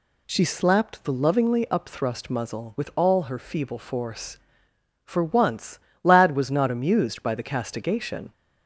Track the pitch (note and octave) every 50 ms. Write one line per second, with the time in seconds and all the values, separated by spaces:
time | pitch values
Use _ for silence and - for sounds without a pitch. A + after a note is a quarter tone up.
0 | _ _ _ _ _ - - - F3+ - - - - F3+ F#3+ G#3 A3+ - - -
1 | _ D3 C3 B2+ C#3 D#3 F#3 A#3+ A3+ A#3 A#3+ A#3 A3+ - - E3+ - - - -
2 | C#3+ B2+ A#2 - - - C3 A#2+ A#2 - - G#2+ A#2 A2+ G#2 - D3 - _ -
3 | E3+ F#3 F#3+ F#3+ D#3 A#2 B2+ A#2+ - - - E3 C#3+ B2 A#2+ A#2+ - - C3+ B2
4 | A#2+ A2+ A2 - - - - _ _ _ _ _ _ _ _ _ _ _ _ _
5 | _ - - F3+ E3+ D#3 D#3+ A#3+ A3+ D3 A2+ G#2+ - - - _ _ _ _ _
6 | - E3+ F3+ F3+ F#3 F3 C#3 C3+ C3+ C3 C3+ C#3+ C#3 B2+ B2 A#2+ B2+ D#3 G#3+ A3+
7 | C#3 A2+ - - - A#2+ A2+ G#2 - - C#3+ B2+ A#2 - - A#2 - D#3+ G3+ A#3
8 | - - - - - - _ _ _ _ _ _ _